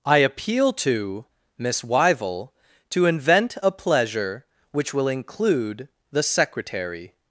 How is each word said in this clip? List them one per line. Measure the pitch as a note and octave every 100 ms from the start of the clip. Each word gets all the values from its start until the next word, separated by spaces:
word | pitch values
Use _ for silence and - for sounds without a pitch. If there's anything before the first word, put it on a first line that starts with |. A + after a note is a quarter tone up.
I | - D3
appeal | C3+ - - A#3+ C4+
to | - C#3 A2+ G2+ G2 - _ _ -
Miss | B2 A#2+
Wyvil | A#2+ B2 E3+ C#3 G2+ F2+ A#2 _ _ _ _
to | F3+
invent | F3 E3 C3+ F3+ A#3+ -
a | G3
pleasure | F#3 F#3 C#3+ A2+ A2 F#2+ G#2+ _ _ _
which | D3 C#3+
will | C#3 C3+
include | C3 - - A3 D3 G#2+ G#2+ C3+ _ _
the | C#3+
secretary." | - - D#3 - - G2 F2+ E2+ F2+ _ _